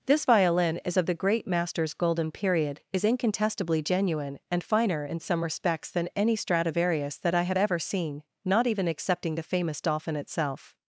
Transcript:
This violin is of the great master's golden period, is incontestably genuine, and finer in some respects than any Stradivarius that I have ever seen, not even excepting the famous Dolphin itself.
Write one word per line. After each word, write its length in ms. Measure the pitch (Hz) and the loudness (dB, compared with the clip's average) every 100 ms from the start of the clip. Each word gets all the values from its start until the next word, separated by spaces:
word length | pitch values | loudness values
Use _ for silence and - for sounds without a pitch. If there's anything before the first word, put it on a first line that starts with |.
| - | 2
This 180 | 302 | 2
violin 540 | - 220 180 170 170 165 - | 6 6 6 4 2 0 0
is 100 | 180 | 0
of 100 | 170 | 0
the 80 | |
great 320 | 170 190 226 - | 0 0 0 0
master's 480 | 175 170 - 160 | -2 -2 -2 -4
golden 380 | - 170 165 160 | 0 0 0 -2
period, 480 | - 196 175 147 143 _ | -2 0 2 0 -4 _
is 100 | 185 | 0
incontestably 800 | 208 247 233 - 214 - 170 160 | 0 2 0 0 -2 -2 0 0
genuine, 580 | 151 180 196 156 143 139 _ | 2 0 0 -2 -4 -10 _
and 140 | 180 | -4
finer 420 | - 220 233 156 147 | 0 0 2 -2 -4
in 140 | 160 | -6
some 240 | - 170 | -2 -2
respects 480 | 160 - 180 165 - | -2 -2 -2 -2 -4
than 160 | 180 170 - | -4 -2 0
any 200 | 220 220 | 0 0
Stradivarius 840 | - 170 170 170 175 156 143 - | 0 0 0 0 0 0 -2 -4
that 160 | 175 | 0
I 80 | 175 | 0
have 160 | 175 185 | 0 0
ever 240 | 202 170 | 2 0
seen, 440 | - 190 165 143 _ _ 185 | -2 -2 -2 -6 _ _ 0
not 220 | 196 247 | 2 2
even 200 | 202 175 | 0 -2
excepting 480 | 160 - 180 165 160 | -2 -2 -2 -2 -4
the 80 | |
famous 380 | - 180 170 147 | -2 -2 -2 -2
Dolphin 340 | 165 156 - 151 | -2 -2 -2 -4
itself. 640 | - - 147 135 - _ _ | -4 -2 -2 -4 -12 _ _